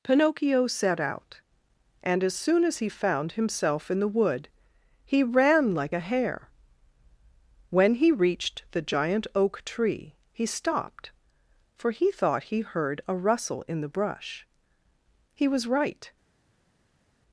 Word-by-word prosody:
Pinocchio 280 -2 +4
set 195 -7 0
out, 150 -3 -5 0.6
and 180 +1 0
as 185 0 +1
soon 320 - +2
as 325 -3 0
he 220 -3 -2
found 170 -6 -2
himself 205 -8 -1
in 185 - 0
the 205 - +2
wood, 220 +2 0 0.6
he 275 0 +3
ran 260 - +5
like 145 +2 -3
a 175 - 0
hare. 235 +5 -3 1.2
When 195 +5 +5
he 325 +6 +5
reached 180 - 0
the 175 - -2
giant 160 +8 -1
oak 195 0 +1
tree 200 -9 -3 0.2
he 230 - -3
stopped, 315 +7 -4 0.7
for 235 - -1
he 360 - +1
thought - - 0
he 220 0 -2
heard 155 -9 -4
a 185 - -2
rustle 215 +6 -1
in 165 -1 -5
the 150 - -6
brush. 200 +7 -5 0.9
He 285 -2 +2
was 265 -3 0
right. 295 - -1
215 Hz, 140 wpm, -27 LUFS, 180-265 Hz, 1.2 s, ran